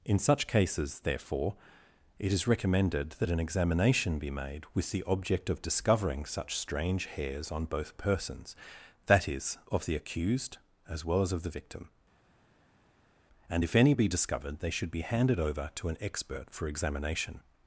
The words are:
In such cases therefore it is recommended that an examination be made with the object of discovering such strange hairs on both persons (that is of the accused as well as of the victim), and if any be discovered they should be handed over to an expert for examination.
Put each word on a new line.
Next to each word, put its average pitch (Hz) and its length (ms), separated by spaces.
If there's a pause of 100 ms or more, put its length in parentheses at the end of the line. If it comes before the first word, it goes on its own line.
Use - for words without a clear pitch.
In 101 140
such - 280
cases 85 540
therefore 71 540 (600)
it 98 160
is 92 140
recommended 92 640
that - 180
an 85 80
examination 85 800
be 71 120
made 69 340 (100)
with 92 160
the 95 120
object 92 460
of 82 120
discovering 82 640
such - 320
strange 87 480
hairs 71 460
on 80 140
both - 320
persons 69 580 (500)
(that 98 220
is 67 320 (120)
of 98 140
the 80 100
accused 92 640 (320)
as 82 160
well 85 160
as 90 100
of 85 120
the 85 120
victim), - 340 (1600)
and 85 160
if 87 140
any 131 160
be 120 160
discovered 73 540
they 85 100
should 82 220
be 85 80
handed 117 400
over 73 340
to - 140
an 80 120
expert - 540
for 80 140
examination. 76 720 (260)